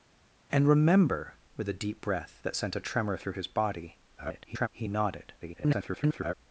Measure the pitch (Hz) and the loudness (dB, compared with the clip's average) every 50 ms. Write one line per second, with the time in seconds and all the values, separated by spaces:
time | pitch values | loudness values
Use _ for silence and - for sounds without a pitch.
0 | _ _ _ _ _ _ _ _ _ _ - 143 143 143 147 151 151 160 180 202 | _ _ _ _ _ _ _ _ _ _ 2 4 6 6 6 6 6 6 8 6
1 | 185 - 85 76 - - - _ _ _ _ - 107 101 98 - 107 104 107 _ | 6 4 2 -2 -4 -10 -16 _ _ _ _ -6 -6 -6 -4 -4 -4 -6 -6 _
2 | - 107 95 87 82 - - _ - - - - - 98 - 101 - - - 123 | -2 -2 -2 -2 -4 -10 -20 _ -8 -6 -4 -4 -6 -4 -4 -6 -8 -4 -4 -2
3 | 110 104 95 87 - 101 90 98 87 - _ 107 107 104 95 87 85 82 - _ | -2 -2 -4 -4 -4 -6 -6 -6 -8 -4 _ -2 -2 -2 -2 -6 -12 -14 -16 _
4 | _ _ _ - - - - - - - 110 - 123 113 _ - 113 104 101 107 | _ _ _ -12 -10 -10 -10 -12 -14 -12 -6 -4 -4 -4 _ -8 -6 -4 -2 0
5 | 107 101 - 80 - - - _ - 82 85 - - 151 139 101 - - 92 - | -2 -2 -2 -6 -16 -18 -16 _ -14 -14 -10 -2 0 0 0 0 -2 -4 -4 0
6 | - 151 - - 78 82 90 _ _ _ | 0 0 0 0 -6 -6 -6 _ _ _